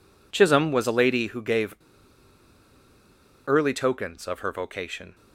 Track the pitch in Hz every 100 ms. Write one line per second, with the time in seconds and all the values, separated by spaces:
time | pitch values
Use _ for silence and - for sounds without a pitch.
0 | _ _ _ - 190 143 156 131 117 117
1 | 123 123 110 123 110 113 107 - _ _
2 | _ _ _ _ _ _ _ _ _ _
3 | _ _ _ _ - 147 147 127 131 127
4 | 92 82 - 87 98 90 92 98 87 -
5 | 90 87 _